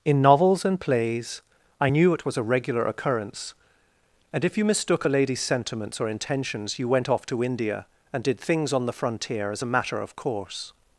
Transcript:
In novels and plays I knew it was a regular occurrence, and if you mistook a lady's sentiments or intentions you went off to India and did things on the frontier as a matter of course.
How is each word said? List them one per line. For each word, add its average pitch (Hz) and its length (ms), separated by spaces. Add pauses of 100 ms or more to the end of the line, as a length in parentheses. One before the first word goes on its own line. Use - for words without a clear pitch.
In 143 180
novels 165 440
and 190 140
plays 117 600 (380)
I 139 100
knew 160 280
it - 100
was 131 120
a 127 60
regular 120 440
occurrence, - 680 (800)
and 151 120
if 175 120
you 214 80
mistook 190 420
a 165 40
lady's 135 320
sentiments 117 600
or 117 80
intentions 110 720
you 127 80
went 127 220
off 123 180
to 120 160
India 113 440 (260)
and 127 100
did 123 160
things 156 360
on 123 100
the 120 80
frontier 110 580
as 104 140
a 123 40
matter 120 340
of - 160
course. - 560 (260)